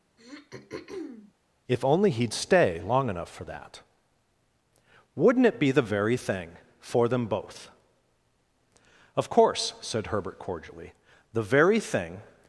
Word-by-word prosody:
If 125 Hz, -, -1 dB
only 165 Hz, +10 st, +4 dB
he'd 120 Hz, -5 st, -3 dB
stay 85 Hz, -, +3 dB
long 130 Hz, +4 st, 0 dB
enough 85 Hz, -6 st, -7 dB
for -, -, -15 dB
that. -, -, -16 dB, 1.3 s
Wouldn't 255 Hz, -1 st, +5 dB
it 215 Hz, -, 0 dB
be 140 Hz, -3 st, +3 dB
the 150 Hz, +2 st, +4 dB
very 105 Hz, 0 st, -1 dB
thing 90 Hz, -8 st, -6 dB, 0.3 s
for 120 Hz, -1 st, 0 dB
them 125 Hz, -2 st, -2 dB
both!' -, -, -8 dB, 1.5 s
'Of -, -, -2 dB
course,' 230 Hz, 0 st, +3 dB
said 110 Hz, -, -5 dB
Herbert -, -, -6 dB
cordially, -, -, -12 dB, 0.4 s
'the 115 Hz, -, -2 dB
very 150 Hz, -, +4 dB
thing. 215 Hz, +1 st, -6 dB
125 Hz, 120 wpm, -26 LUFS, -, 1.5 s, Wouldn't